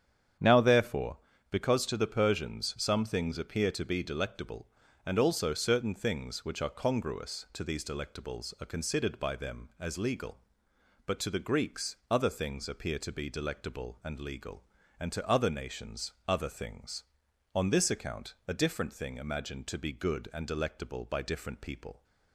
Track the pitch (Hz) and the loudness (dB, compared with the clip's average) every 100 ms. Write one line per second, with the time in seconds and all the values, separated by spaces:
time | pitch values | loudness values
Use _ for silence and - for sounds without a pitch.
0 | _ _ _ _ 107 123 120 120 117 71 | _ _ _ _ 8 10 10 8 6 -2
1 | 60 - _ _ _ 98 - 127 - 113 | -2 -6 _ _ _ 0 4 2 2 0
2 | 110 117 107 95 65 57 - - - 107 | 2 4 4 4 -2 -6 -6 -2 2 2
3 | 110 95 85 80 80 110 101 - 82 90 | 2 0 0 -2 -2 2 2 2 0 0
4 | 85 76 92 - 85 57 - _ _ _ | 0 -2 -2 -4 -8 -10 -12 _ _ _
5 | - 92 147 165 80 76 - 123 117 92 | 0 4 4 4 0 0 4 4 2 -2
6 | 117 76 64 - - 80 73 - 127 127 | -2 -2 -4 -8 -6 -4 -4 0 0 0
7 | 82 53 - - - - 82 76 - 71 | -2 -6 -8 -10 -12 -8 -4 -4 -4 -6
8 | 71 - 69 60 60 - - 85 - 151 | -6 -8 -8 -8 -8 -12 -8 -4 -2 0
9 | 110 - 69 69 67 58 58 - 85 82 | 0 -2 -4 -4 -6 -8 -14 -8 -6 -2
10 | 117 117 - - _ _ _ _ _ _ | -2 -2 -8 -12 _ _ _ _ _ _
11 | - 98 107 90 - 147 92 - - - | -6 -4 0 -2 0 0 0 -4 -8 -10
12 | _ 123 123 - 73 69 - 71 90 71 | _ 2 2 0 -4 -4 -8 -6 -4 -2
13 | - 73 73 76 73 71 76 65 62 62 | -4 -4 -6 -4 -4 -4 -8 -8 -10 -8
14 | 80 69 71 69 - 50 _ _ _ _ | -8 -6 -8 -8 -10 -14 _ _ _ _
15 | 87 101 - 123 110 71 65 - 57 55 | -4 -4 2 4 4 0 -6 -10 -10 -10
16 | - _ - 92 76 - 53 50 - - | -10 _ 0 0 0 -6 -10 -10 -12 -12
17 | _ _ _ _ _ 95 95 156 - - | _ _ _ _ _ 2 4 4 4 0
18 | - 52 - - - 87 160 - 87 - | -4 -8 -12 -12 -6 0 0 0 -6 -4
19 | 69 64 73 73 71 69 67 76 78 67 | -8 -6 -4 -4 -4 -10 -8 -6 -6 -2
20 | 90 69 - 78 78 78 78 - 65 64 | -2 -2 -4 -8 -4 -2 -2 -4 -8 -8
21 | 58 71 67 80 - 67 - 65 - - | -4 -4 -2 -6 -6 -10 -10 -10 -12 -16
22 | _ _ _ | _ _ _